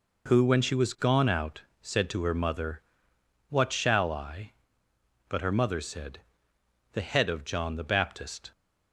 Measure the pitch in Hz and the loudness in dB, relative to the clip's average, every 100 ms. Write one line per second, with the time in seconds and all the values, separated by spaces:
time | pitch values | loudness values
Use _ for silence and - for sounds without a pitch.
0 | _ _ - 123 123 127 127 131 123 - | _ _ 4 6 6 4 2 0 0 0
1 | 123 131 131 85 78 - _ _ - 110 | 2 4 4 0 -2 -8 _ _ -4 -2
2 | 95 101 85 82 82 82 80 80 _ _ | 0 -2 0 0 0 -2 -6 -8 _ _
3 | _ _ _ _ _ 143 127 - 123 110 | _ _ _ _ _ 0 0 0 2 2
4 | 87 76 71 82 107 _ _ _ _ _ | 2 -4 -8 -12 -16 _ _ _ _ _
5 | _ _ _ 92 92 104 120 85 - - | _ _ _ -4 0 0 0 -2 -6 -10
6 | 71 69 _ _ _ _ _ _ _ - | -12 -14 _ _ _ _ _ _ _ -8
7 | 95 143 95 82 - 90 82 80 78 98 | -2 0 0 -2 -4 -4 -4 -6 0 0
8 | 92 - - - - _ _ _ _ | 0 -6 -14 -14 -18 _ _ _ _